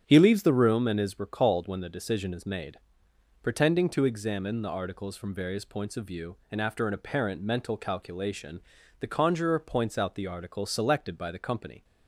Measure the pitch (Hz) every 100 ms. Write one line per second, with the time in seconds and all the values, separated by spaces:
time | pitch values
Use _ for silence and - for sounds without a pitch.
0 | _ 147 196 220 170 127 117 113 120 104
1 | 101 - 101 - 127 90 87 95 87 87
2 | - 110 95 87 98 95 73 - _ _
3 | _ _ _ _ 120 - 151 170 180 -
4 | 135 110 107 101 95 113 101 90 92 92
5 | 98 - 101 98 90 98 - 104 104 -
6 | 98 87 85 92 _ 107 107 - 110 98
7 | - 143 107 85 101 120 - 107 - 92
8 | - 87 101 98 73 87 - - - _
9 | - - 160 170 165 160 - 127 113 -
10 | 98 - 95 87 87 - 101 - 113 151
11 | - 85 87 87 - 120 76 - _ _